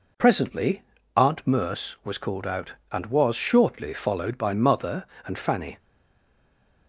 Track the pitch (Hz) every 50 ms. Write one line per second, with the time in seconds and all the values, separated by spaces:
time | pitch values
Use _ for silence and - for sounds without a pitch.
0 | _ _ _ _ - 247 202 - 131 - - 82 95 143 196 - _ _ _ _
1 | _ _ _ 113 127 139 160 - - 131 135 120 90 85 98 - - - - _
2 | _ 104 98 - - - 98 95 98 98 92 95 - - - _ _ _ - 95
3 | 87 107 120 147 143 117 117 - - - - 240 233 139 - - - 76 - -
4 | - - 101 87 87 95 123 - 110 104 98 104 117 139 120 - - 87 110 185
5 | - _ - - - - 95 - - - 131 95 80 71 - _ _ _ _ _
6 | _ _ _ _ _ _ _ _ _ _ _ _ _ _ _ _ _